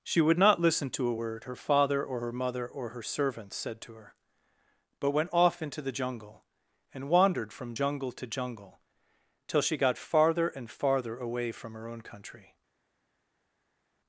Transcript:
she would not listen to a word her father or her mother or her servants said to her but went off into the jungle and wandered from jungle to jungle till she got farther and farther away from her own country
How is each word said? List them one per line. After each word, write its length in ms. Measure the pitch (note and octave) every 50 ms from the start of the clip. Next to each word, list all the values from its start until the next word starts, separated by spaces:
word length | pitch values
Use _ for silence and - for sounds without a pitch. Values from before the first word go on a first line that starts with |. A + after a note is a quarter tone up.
| _
she 180 | - - E3+
would 160 | D#3 D#3 E3
not 240 | E3 F#3+ G#3+ G3+ -
listen 280 | E3+ E3 D#3 - D3+ B2+
to 160 | - - B2+
a 80 | A#2+ A#2
word 320 | A2+ A#2 A2+ A2+ A2 -
her 120 | B2 B2+
father 460 | - - - C#3+ C#3+ C#3+ C3+ C#3+ C#3 C3+
or 180 | C3+ C3 B2
her 120 | A#2+ A#2 A#2
mother 340 | B2 B2+ B2+ A#2+ B2 B2
or 240 | A#2+ - C#3+ B2 A2
her 120 | A2 A#2+ A2
servants 540 | - - - C#3+ C#3 B2 A#2 G#2 G2 -
said 240 | - - B2+ A2+ A2 -
to 100 | - A2+
her 220 | A2 G#2 G#2 _ _ _ _ _ _ _ _ _ _ _ _ _ _ _ _ _ _
but 120 | - C#3+
went 180 | C#3 D3+ E3 E3 -
off 280 | F3 F3 F3 - -
into 200 | D#3+ D3 - -
the 120 | C3+ C3+ A#2
jungle 520 | - C3 B2+ B2+ A2+ G#2 G#2 - - _ _ _ _ _ _ _ _ _ _ -
and 160 | C3+ C3+ C#3
wandered 440 | E3 F3+ F#3+ G3 F3 C3+ A2 G2+ -
from 220 | - C3 A#2+
jungle 400 | A#2 B2 C#3 C#3+ D3 C#3 C3 B2+
to 140 | A#2 - C3
jungle 540 | A2+ - C3+ B2+ B2+ A#2+ G#2 G2+ F#2+ - _ _ _ _ _ _ _ _ _ _ _ _ _ _ -
till 140 | - D3+
she 140 | - - D#3+
got 220 | B2+ C#3 B2+ A#2+ -
farther 500 | - - - D#3 D#3 E3 D#3+ E3+ E3 E3+
and 220 | - C#3 B2 A2+
farther 460 | - - - C#3 C3+ C3+ A#2+ A#2 A2+ B2+
away 340 | B2+ A#2 A#2+ B2 A#2+ A#2
from 220 | A2+ - - A2+ A2
her 140 | A2+ A2+ A#2
own 140 | A#2 A#2
country 540 | A2+ - - G#2 G#2 - - A2 G2 - _ _ _ _ _ _ _ _ _ _ _ _ _ _ _ _ _ _ _ _ _ _ _ _ _ _ _ _ _ _ _